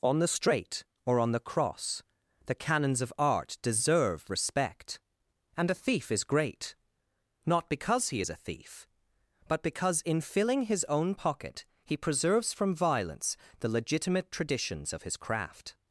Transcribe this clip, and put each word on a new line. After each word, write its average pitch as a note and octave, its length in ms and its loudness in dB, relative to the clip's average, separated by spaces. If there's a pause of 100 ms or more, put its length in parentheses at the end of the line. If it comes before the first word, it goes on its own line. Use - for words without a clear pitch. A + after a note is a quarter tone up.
On C#3 160 4
the E3+ 80 4
straight - 560 0 (220)
or B2 140 4
on A#2 120 4
the A#2 80 0
cross - 640 -4 (440)
the B2 80 -2
canons C#3+ 460 0
of B2 160 -4
art B2 440 0
deserve A#2 680 2
respect; - 720 -4 (560)
and F3 140 0
a F#3 60 2
thief - 360 -2
is G#2+ 120 0
great, - 520 -2 (720)
not E3+ 240 2
because A#3 400 0
he A#2 120 -2
is E2+ 100 -2
a E2 60 -6
thief, - 520 -12 (600)
but D#3+ 160 -2
because, E3+ 400 0
in D#3+ 180 2
filling A#3+ 420 2
his G#3 220 0
own D#3+ 300 2
pocket, - 520 -4 (200)
he D3 120 -2
preserves F3+ 560 2
from G3 220 0
violence B2+ 600 0 (240)
the A#2 80 0
legitimate D#3 600 0
traditions C#3+ 640 -4
of - 100 -8
his - 140 -6
craft. - 600 -6 (140)